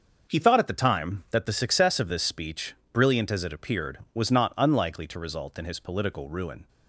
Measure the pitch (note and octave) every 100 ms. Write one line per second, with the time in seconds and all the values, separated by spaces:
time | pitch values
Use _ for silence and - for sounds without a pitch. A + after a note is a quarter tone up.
0 | _ _ _ D#3 A3+ B3 - - C3 F#2+
1 | D#2+ G2 - A2+ - G#2+ B2+ - F3+ -
2 | F2 F2 - - D#2+ D#2+ - - _ A#2
3 | C3+ B2 G#2+ G2+ E2+ D2+ - G#2 D2 C#2
4 | - A2+ A2 B2+ A#2 - C#3 C3+ E2+ E2+
5 | D#2+ F2+ E2 D#2 C#2+ - E2 E2 - F2+
6 | G2 D#2 C#2 E2+ F2 A1+ - _